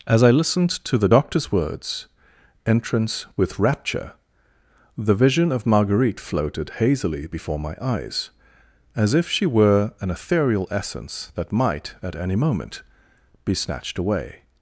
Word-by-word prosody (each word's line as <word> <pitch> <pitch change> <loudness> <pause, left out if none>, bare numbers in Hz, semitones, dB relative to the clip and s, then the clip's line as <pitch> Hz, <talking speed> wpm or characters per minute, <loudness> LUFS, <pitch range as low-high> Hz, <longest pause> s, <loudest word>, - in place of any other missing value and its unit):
As 115 +2 +5
I 120 - +10
listened 165 +6 +3 0.2
to 130 - +1
the 100 -4 +3
doctor's 140 - +4
words 85 -7 -3 0.6
entrance 115 0 0
with - - -1
rapture, - - -1 0.8
the 105 -1 +3
vision 135 - +4
of 125 -4 -2
Marguerite 105 +1 +3
floated 75 0 -4
hazily 100 - 0
before 80 -2 -6
my 75 +1 -7
eyes 125 -4 -3 0.7
as 105 +4 +2
if 170 +2 +2
she 200 - +1
were 105 - +4
an 95 - -4
ethereal 115 - 0
essence - - -6
that - - -6
might, - - -1
at 90 -1 -8
any 90 +2 -3
moment, 150 +8 -2 0.6
be - - +1
snatched - - -4
away. 95 -6 -3
110 Hz, 140 wpm, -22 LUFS, 95-130 Hz, 0.8 s, I